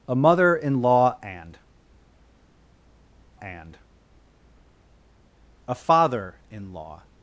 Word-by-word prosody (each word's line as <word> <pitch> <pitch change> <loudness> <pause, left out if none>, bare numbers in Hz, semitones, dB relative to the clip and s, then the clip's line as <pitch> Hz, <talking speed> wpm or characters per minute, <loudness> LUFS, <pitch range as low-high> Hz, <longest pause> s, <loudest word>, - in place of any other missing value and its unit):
A 125 - -5
MOTHER 170 +5 +3
IN 140 -5 -4
LAW 125 0 +2
AND 90 -5 -18 1.8
AND 85 -5 -19 1.9
A 125 - -7
FATHER 125 - -1
IN 100 -3 -18
LAW. 85 -4 -19
125 Hz, 85 wpm, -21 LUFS, 95-145 Hz, 1.9 s, MOTHER